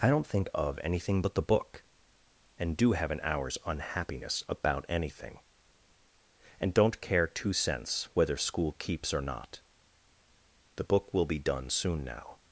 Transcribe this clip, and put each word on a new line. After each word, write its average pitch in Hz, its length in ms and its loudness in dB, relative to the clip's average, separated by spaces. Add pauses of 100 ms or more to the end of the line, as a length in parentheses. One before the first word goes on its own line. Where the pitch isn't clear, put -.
I 120 80 6
don't 147 160 4
think 98 280 0
of 73 300 0
anything 90 380 2
but 95 140 -2
the 95 80 4
book, - 400 0 (720)
and 85 180 -2
do 113 180 4
have 80 180 -2
an 76 120 -4
hour's 71 420 -2
unhappiness 73 840 -6
about 71 400 0
anything, 80 480 -4 (1200)
and 92 140 0
don't 110 280 4
care 87 260 2
two - 260 -4
cents - 600 -4
whether 76 220 2
school 80 420 -2
keeps - 340 -4
or 76 80 -2
not. 67 400 -8 (1160)
The - 80 -4
book - 280 2
will 90 140 4
be 76 140 -2
done 65 280 -2
soon 80 360 -2
now. 58 340 -12 (140)